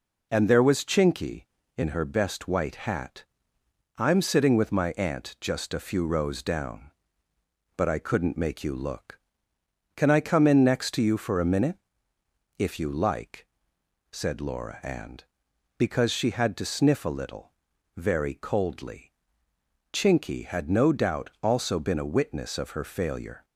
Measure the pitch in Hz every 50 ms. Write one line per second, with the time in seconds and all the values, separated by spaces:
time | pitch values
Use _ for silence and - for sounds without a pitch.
0 | _ _ _ _ _ _ 113 110 107 95 120 120 127 139 143 - - - - 202
1 | 190 180 165 - - 64 58 57 _ _ _ _ _ _ _ - 85 78 76 82
2 | 80 69 76 107 101 92 - - - - 90 92 78 67 - - - 120 98 73
3 | 64 - _ - - _ _ _ _ _ _ _ _ _ _ _ _ _ _ -
4 | 110 135 175 196 175 - - 156 135 139 123 110 107 - 101 95 90 87 - -
5 | 98 82 69 65 - - - _ - - 85 - - - - 78 - - 104 92
6 | 85 80 82 78 76 73 69 65 - 95 85 78 69 62 57 55 64 73 _ _
7 | _ _ _ _ _ _ _ _ _ _ _ _ _ _ _ - 90 82 80 78
8 | _ - 123 95 85 85 - 82 80 78 71 - - 76 67 64 67 71 64 53
9 | _ - - _ _ _ _ _ _ _ _ _ _ _ _ _ _ _ _ -
10 | 156 139 151 151 151 - 175 160 151 147 143 139 131 127 131 127 - - - -
11 | 113 107 107 107 - - 101 87 85 87 95 98 113 156 185 _ _ _ _ _
12 | _ _ _ _ _ _ _ _ _ _ _ - 104 87 - - 82 73 69 76
13 | 95 104 78 57 - _ - - _ _ _ _ _ _ _ _ _ _ _ _
14 | _ _ - - - 87 69 58 71 71 64 60 60 55 - - - 69 65 58
15 | 55 58 62 - _ _ _ _ _ _ _ _ _ _ _ _ 123 - - 127
16 | 120 113 - - - 120 98 120 120 113 92 - 95 - - - 143 143 143 -
17 | - 82 71 67 67 - 58 52 - _ _ _ _ _ _ _ _ _ _ -
18 | 85 101 90 78 73 71 69 _ - - - 107 95 85 69 - 67 58 53 -
19 | - _ _ _ _ _ _ _ _ _ _ _ _ _ _ _ _ _ - -
20 | - 202 180 - - - 71 62 58 - - 90 76 71 95 110 131 160 151 110
21 | 117 95 78 73 - - _ _ - 107 120 127 - - 101 82 73 101 90 76
22 | 73 73 78 123 147 - - 71 60 - - - 69 - - 78 69 - - -
23 | 90 78 67 62 57 55 62 - _ _ _